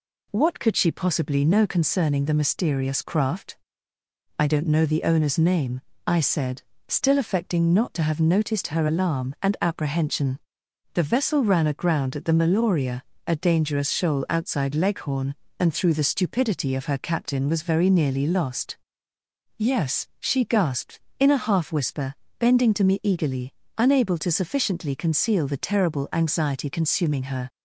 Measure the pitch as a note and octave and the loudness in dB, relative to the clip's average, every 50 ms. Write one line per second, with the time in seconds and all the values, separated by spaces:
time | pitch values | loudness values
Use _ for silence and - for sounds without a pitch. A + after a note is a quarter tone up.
0 | _ _ _ _ _ _ - G#3 C#4 E4+ - - - A3+ - - - E3+ - - | _ _ _ _ _ _ 0 0 0 0 0 0 -2 -2 0 2 0 0 -2 0
1 | - F#3 - - D3+ - C#3+ C#3 C#3+ D#3 F#3 G#3+ G#3+ G3 - F3 D#3 - - F#3+ | -2 -2 0 -2 -2 0 0 2 2 4 4 4 2 2 2 0 0 0 0 0
2 | E3 D3+ C#3+ C#3 C#3+ D3+ D3+ D3+ D3+ - - - F3 D#3 C#3 C3+ C3 C3+ C3+ - | 0 0 0 0 0 0 0 0 0 -2 -2 -2 -2 0 0 0 -2 -2 -4 -6
3 | - - - D#3+ C#3 C3 D#3+ G3 - - - _ _ _ _ _ _ _ _ _ | -8 -2 -2 0 0 0 -2 -4 -8 -16 -20 _ _ _ _ _ _ _ _ _
4 | _ _ _ _ _ _ _ - D3 C#3+ D3+ D3 D3+ D3+ D3+ D#3 D#3+ D3 D#3 D3+ | _ _ _ _ _ _ _ -2 0 2 2 0 2 2 2 2 2 2 0 0
5 | - E3 E3 D#3+ D#3 C#3+ - - D#3+ F3 F#3 E3+ C#3 B2 B2 B2+ _ - - - | 0 2 2 2 2 0 2 2 2 2 2 0 0 -2 -4 -6 _ -14 -20 -8
6 | _ - F3 E3+ D3+ - - D3+ C3+ B2+ C3 - _ _ - - _ - - - | _ 0 0 0 0 0 -2 -2 -2 -4 -4 -8 _ _ -20 -20 _ -8 -6 0
7 | - C4 C#4 C#4+ B3 - - F3 - _ F3+ E3+ E3+ E3+ E3+ G3+ A#3+ - _ - | 2 2 2 2 0 0 -2 -4 -2 _ 0 2 4 4 4 2 2 0 _ -2
8 | D#3 D#3 D#3 D#3 D#3+ D#3+ F3 G3+ G#3+ - A3 G#3 - - D3 E3 D#3 D3+ D#3+ F3 | 0 0 2 2 2 2 4 2 0 0 -4 -4 -4 -4 -2 0 0 0 0 0
9 | F#3 F3 D3 C3 B2+ C3 C#3+ _ - G3 G#3 - F#3 F3 D#3+ - D#3 C#3+ C#3+ E3+ | 0 0 0 -2 -2 -4 -6 _ -2 -2 0 0 -2 -4 -2 -2 -4 -2 0 0
10 | D#3 C#3+ - - C#3+ C3 C3 - _ _ _ _ _ _ _ _ _ _ _ F3+ | -2 -2 -2 -2 -2 -2 -2 -6 _ _ _ _ _ _ _ _ _ _ _ -4
11 | D#3 D3 A3 C4+ C#4+ - D#4 D4 B3 G#3 F#3+ E3+ D#3 D3+ D3 - - F3 D#3+ D3 | 0 0 0 -2 0 0 0 0 2 2 2 2 2 0 0 0 0 0 0 2
12 | C3+ C3 - C#3 - - D#3+ E3 E3 E3 F#3 G#3+ A#3 A3+ F#3 D3+ C3 B2+ B2 B2+ | 0 -2 -4 -4 0 2 2 4 4 2 2 2 2 2 0 0 0 -2 -4 -6
13 | _ - - - _ - E3+ D3+ - F3+ E3+ D#3+ D#3 C#3+ D3 C#3+ C#3+ - - - | _ -14 -20 -10 _ -4 -4 0 2 2 2 2 0 0 -2 -2 -2 -2 -2 -2
14 | - E3 D3 C3+ - - E3 E3 D#3+ - - D3 C#3 C#3 C3+ D3+ F3+ G3+ G3+ - | 0 0 0 0 -2 -2 -2 -4 -4 -4 -4 -2 -2 -2 0 0 0 0 -2 -4
15 | - C#3+ C#3 C3+ C3+ C#3 C#3+ _ - - _ - F#3 E3+ - - - F3 D3+ D#3 | -6 -4 -4 -2 -4 -4 -6 _ -16 -20 _ 0 0 0 0 2 0 2 2 2
16 | C#3+ - - - F#3 - - A#3+ C4 A#3 F#3 - - C3+ C3 C3+ - - C#3+ C3+ | 0 -2 0 -2 -4 -2 0 -2 -2 -2 -2 -2 -2 -2 -2 -2 -2 -2 -4 -4
17 | - - E3+ - - - C#3+ C3+ C3+ C#3+ D#3+ D#3 - - D#3+ D#3+ F3 F#3+ F#3+ F3 | -2 -4 -4 -4 -4 -4 -2 -2 0 0 0 -2 0 0 0 2 4 4 4 4
18 | D3+ C#3 C3 C3+ C#3 D#3 F3+ F#3+ D#3 C3 B2 - - - - _ _ _ _ _ | 2 2 0 0 -2 0 0 -2 -2 -2 -4 -8 -10 -10 -14 _ _ _ _ _
19 | _ _ _ _ _ _ _ _ _ _ _ - G#3 B3 C4+ A3+ D3+ B2+ - - | _ _ _ _ _ _ _ _ _ _ _ -2 -2 0 2 0 0 -2 -4 -6
20 | - _ _ _ - - - C4+ A#3 _ B3 G#3+ F3+ C#3 B2+ - - - - - | -8 _ _ _ -8 -4 -2 -2 0 _ 2 2 2 2 0 -4 -8 -12 -20 -20
21 | - - - _ C4+ C#4 D4 B3 - A3+ G#3 F3+ D#3+ - D#3+ D3+ C3 - - - | -20 -20 -2 _ 2 4 4 2 2 2 2 2 0 0 -2 -2 -2 -2 -4 -4
22 | C#3 C3+ C#3+ _ - - _ _ - A#3+ B3+ A#3+ B3+ A3+ G#3 - G3 F#3+ F#3+ - | -6 -6 -8 _ -20 -20 _ _ 2 4 4 4 4 2 4 4 4 2 2 2
23 | - G#3 F#3+ E3 D#3+ C#3 C3 B2+ B2 C3 _ _ - - _ - A#3 C4 C#4+ C4+ | 2 0 0 0 0 -2 -2 -4 -6 -8 _ _ -20 -12 _ 0 2 4 4 4
24 | A#3+ F#3 F3+ D#3+ - F3+ E3 - F3+ - - C#4 - - F#3 - - C#3+ C3+ - | 2 2 0 -2 0 -2 -2 -2 -2 -2 -2 -2 -2 -2 -4 -4 -2 -4 -4 -2
25 | - E3 D#3 - - A#3 A3 F3+ D3 C3+ C#3+ C3+ - - G#3 G3+ F#3+ E3+ D3+ C#3+ | -2 -2 0 0 0 0 0 0 2 0 -2 -4 -2 -2 0 2 2 2 0 -2
26 | C#3 - - E3+ E3 D3+ - - D#3 D3 C#3 - - C#3 - E3 E3 - - - | -4 -2 0 0 0 0 0 -2 0 -2 -2 -2 -4 -4 -2 -2 -2 -2 0 0
27 | F3+ D3+ C#3+ C3+ C3 C3+ C3+ C3 B2 B2 _ _ | 0 0 0 -2 -2 -4 -4 -4 -6 -8 _ _